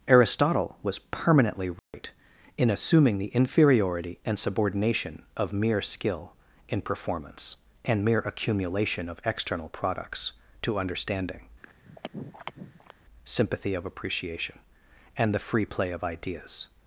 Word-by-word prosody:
Aristotle 125 -4 +5
was - - -2
permanently 115 - +2
right 85 - -12 0.5
in 125 - +4
assuming 125 - +6
the 100 +1 -6
inferiority 115 - +4
and 110 -2 -1
subordination 100 +2 0
of - - -2
mere 105 0 +1
skill - - -2 0.3
in - - -3
performance - - -4 0.3
and 105 -4 +1
mere 115 0 +3
accumulation 100 -3 -2
of 85 - -11
external - - -2
products - - -3 0.3
to 110 -4 -1
understanding, 95 +1 -3 1.8
sympathy 100 - +2
of 90 - -5
appreciation, 85 -2 -5 0.6
and 110 -3 +2
the 105 - 0
free 110 -1 -1
play 95 -3 -3
of 85 - -8
ideas. - - -2
100 Hz, 115 wpm, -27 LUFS, 95-115 Hz, 1.8 s, assuming